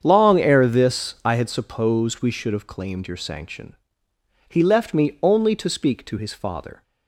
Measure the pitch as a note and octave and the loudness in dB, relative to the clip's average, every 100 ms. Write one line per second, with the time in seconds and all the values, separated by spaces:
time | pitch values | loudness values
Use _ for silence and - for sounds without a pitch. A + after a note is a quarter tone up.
0 | D3 G3 G#3+ F#3+ - C#3 B2+ A#2+ B2+ - | 4 6 6 4 4 4 4 4 2 0
1 | - - A2+ A#2+ A2+ - - - A2+ A2+ | -10 -6 -2 0 -2 -6 -8 -2 0 0
2 | A2+ - B2 - A#2 G#2 - - F#2+ F#2+ | -2 -2 -4 -4 -6 -6 -8 -12 -10 -8
3 | F#2+ F2 - D#2 D#2 - - _ _ _ | -10 -10 -10 -12 -12 -16 -18 _ _ _
4 | _ _ _ _ _ E3+ F3 G#3+ A3 D#3 | _ _ _ _ _ 0 2 2 0 0
5 | D3 - F3 A3 A3 G#3+ F3+ - D3 A#2 | 0 0 2 2 0 -2 -4 -2 -2 -4
6 | - G#2+ G#2+ - G2 E2 - - _ _ | -8 -10 -10 -8 -8 -8 -12 -20 _ _